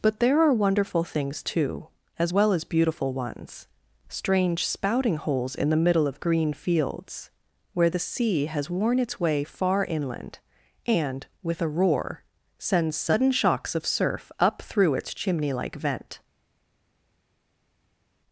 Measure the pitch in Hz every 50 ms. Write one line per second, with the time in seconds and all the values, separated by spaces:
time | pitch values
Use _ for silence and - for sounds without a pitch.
0 | - 220 214 _ 240 247 277 311 330 311 262 214 208 196 196 202 196 - - 170
1 | 165 - - 156 139 139 139 - - - - 170 151 - 80 71 147 - _ _
2 | _ _ _ - 170 170 175 196 208 214 196 165 - _ 165 160 165 160 160 -
3 | 139 135 127 131 123 120 - - - - - - - _ _ _ _ _ _ _
4 | _ - - - - - 190 190 185 180 170 165 - - - - - 196 226 262
5 | 269 233 165 147 - 160 139 131 123 131 - - - 151 156 160 165 175 170 165
6 | 151 143 135 - - 170 165 165 160 151 147 - - 180 175 160 143 95 - -
7 | - - - - - - _ _ _ _ _ _ _ _ _ 180 170 170 165 175
8 | - - - - 240 226 190 147 143 151 156 151 143 156 175 185 208 233 247 254
9 | 247 233 - - 175 160 151 143 147 - - - 190 180 190 202 196 - 160 156
10 | 147 131 - - - - - - _ _ _ _ _ _ _ _ _ - 226 175
11 | 156 135 131 135 - _ _ _ - 165 170 - 175 156 147 165 190 185 151 -
12 | - - - - _ _ _ _ _ _ _ _ - - 196 175 165 160 156 -
13 | - - - 214 262 262 247 - - 190 135 123 - - - 160 - - - -
14 | 190 143 92 - - - - - 170 208 - - - - - 208 196 165 131 -
15 | - - - - - 196 175 160 151 143 135 120 131 - - 139 160 147 131 -
16 | - _ - - _ _ _ _ _ _ _ _ _ _ _ _ _ _ _ _
17 | _ _ _ _ _ _ _ _ _ _ _ _ _ _ _ _ _ _ _ _
18 | _ _ _ _ _ _